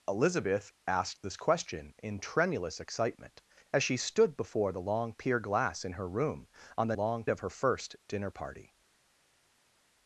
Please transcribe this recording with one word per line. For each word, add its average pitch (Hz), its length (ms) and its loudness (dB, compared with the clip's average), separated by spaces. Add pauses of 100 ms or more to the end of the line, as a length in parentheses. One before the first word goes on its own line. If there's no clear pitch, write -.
Elizabeth 104 640 2 (160)
asked 92 340 0
this 98 160 -8
question 85 640 0
in 104 180 -6
tremulous 123 600 0
excitement, - 640 -4 (320)
as 143 100 6
she 131 140 2
stood 208 380 4
before 107 360 0
the 90 100 -6
long 110 340 0
pier 123 240 0
glass 104 460 0
in 92 80 -6
her 92 160 -4
room 95 380 -2 (300)
on 113 100 2
the 110 80 2
long 110 380 0
of 107 100 0
her 95 100 -2
first - 460 0 (120)
dinner 101 220 -2
party. - 460 -10 (1300)